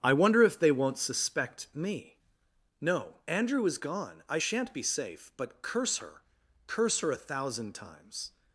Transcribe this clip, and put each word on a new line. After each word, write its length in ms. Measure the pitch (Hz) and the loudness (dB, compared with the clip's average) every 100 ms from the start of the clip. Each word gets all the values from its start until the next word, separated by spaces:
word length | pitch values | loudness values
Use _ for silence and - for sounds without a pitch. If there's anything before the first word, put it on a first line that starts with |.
"I 100 | 127 | 4
wonder 280 | 139 202 226 | 6 6 8
if 180 | 220 - | 6 6
they 120 | 160 | 4
won't 260 | 131 131 131 | 6 2 0
suspect 680 | - 127 - 151 123 - - | -4 -2 -2 -2 -4 -8 -12
me? 420 | 147 185 175 - _ _ _ _ _ _ _ | -6 -4 -4 -10 _ _ _ _ _ _ _
No, 380 | 151 175 90 - - | 0 0 -2 -14 -4
Andrew 380 | 180 240 277 | 0 0 2
is 120 | 196 - | 0 -2
gone. 460 | 143 185 123 82 - | -6 -6 -8 -14 -4
I 80 | 156 | -2
shan't 380 | - 233 247 | 0 -2 -4
be 80 | 135 | -4
safe; 500 | - - 110 78 - - | -4 -4 -6 -10 -18 -10
but 240 | 127 - | -10 -8
curse 360 | - 233 254 - | -6 -2 -2 -4
her, 240 | 82 76 _ _ _ _ - | -8 -18 _ _ _ _ -8
curse 340 | - 226 - | -2 0 0
her 120 | 165 | 0
a 40 | 123 | -2
thousand 580 | - 139 135 113 107 | -4 -4 -4 -4 -8
times." 580 | - 95 76 - - - _ _ | -10 -16 -18 -16 -12 -12 _ _